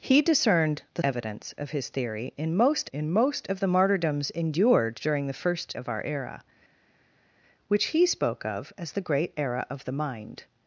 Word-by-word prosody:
He 280 +3 +6
discerned 175 - +4
the 170 - -2
evidence 120 -6 -3
of 145 -1 -6
his 145 -6 -3
theory 120 -2 -4
in 160 +3 -2
most 265 +9 +3
in 150 +3 -4
most 245 +8 +1
of 195 -1 -2
the 195 - +1
martyrdoms 180 -6 +2
endured 165 - +3
during 140 +3 -1
the 135 - -3
first 175 +5 -3
of 125 - -8
our - - -3
era, 140 -4 -5 1.3
which 205 0 +3
he 345 +3 +4
spoke - - -1
of - - -6
as 170 -5 -8
the 200 - -2
great 160 -1 -1
era 130 -4 -2
of 135 0 -8
the 130 - -5
Mind. 135 -7 -6
155 Hz, 180 wpm, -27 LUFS, 135-195 Hz, 1.3 s, He